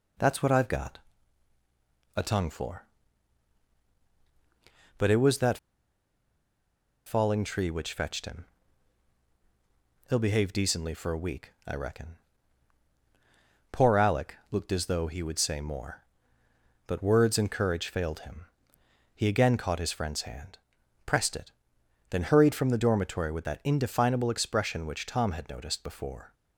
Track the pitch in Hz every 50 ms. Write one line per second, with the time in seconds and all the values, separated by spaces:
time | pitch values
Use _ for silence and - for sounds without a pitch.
0 | _ _ _ _ - 139 - - - 135 135 131 127 - - 69 71 - - -
1 | _ - _ _ _ _ _ _ _ _ _ _ _ _ _ _ _ _ _ _
2 | _ _ _ - 92 - 113 101 90 78 - - - - 90 95 - _ _ _
3 | _ _ _ _ _ _ _ _ _ _ _ _ _ _ _ _ _ _ _ _
4 | _ _ _ _ _ _ _ _ _ _ _ _ _ - _ _ - _ _ _
5 | - 101 104 117 131 139 131 - 127 123 110 - _ _ _ _ _ _ _ _
6 | _ _ _ _ _ _ _ _ _ _ _ _ _ _ _ _ _ _ _ _
7 | _ - - 110 110 104 107 107 101 - - 104 95 85 80 82 76 - - -
8 | 76 - - - - - - 85 85 _ _ _ _ _ _ _ _ _ _ _
9 | _ _ _ _ _ _ _ _ _ _ _ _ _ _ _ _ _ _ _ _
10 | _ - 131 120 110 101 104 113 101 92 - 101 98 92 - 90 80 80 78 -
11 | - 90 82 80 85 90 69 - - - _ _ _ - - 71 69 65 - -
12 | - 82 82 _ _ _ _ _ _ _ _ _ _ _ _ _ _ _ _ _
13 | _ _ _ _ _ _ _ _ _ _ _ _ _ _ - - 131 120 107 101
14 | 104 104 85 67 - - - - _ _ - 101 - - 98 90 - - 92 85
15 | 82 80 80 90 85 80 80 - - - 80 73 73 76 73 65 62 69 - -
16 | _ _ _ _ _ _ _ _ _ _ _ _ _ _ _ _ _ - 90 85
17 | 95 98 110 113 117 113 - - 104 95 - - 104 92 85 85 - - - 95
18 | 87 80 78 - - - - 78 85 _ _ _ _ _ _ _ _ _ _ _
19 | _ _ _ - 110 104 104 123 123 123 123 113 - 95 87 82 85 - - -
20 | 80 78 73 - - - 58 67 71 - - _ _ _ _ _ _ _ _ _
21 | _ - - 127 - - - - - - _ _ _ _ _ _ _ _ _ _
22 | _ _ - 90 87 - 147 151 151 151 - - 143 131 123 113 117 117 113 104
23 | 90 - - - 85 78 78 82 80 76 76 - _ 143 147 143 127 113 - -
24 | 120 123 127 123 123 117 113 - - - - 110 104 - - 87 82 78 71 -
25 | - - - 123 120 104 82 80 73 - - 62 69 78 - - _ - - -
26 | - 69 65 58 - - _ _ _ _ _